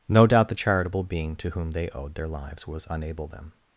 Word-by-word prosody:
No 110 +1 +9
doubt 115 -1 +6
the 115 - -3
charitable 95 -2 +1
being 80 -4 -5
to 90 - -6
whom 85 -2 -5
they 85 +1 -4
owed 70 +4 -11
their 80 - -6
lives 70 -3 -10
was 80 +1 -8
unable 80 -1 -7
them. 80 -1 -17
80 Hz, 225 wpm, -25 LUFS, 80-95 Hz, -, No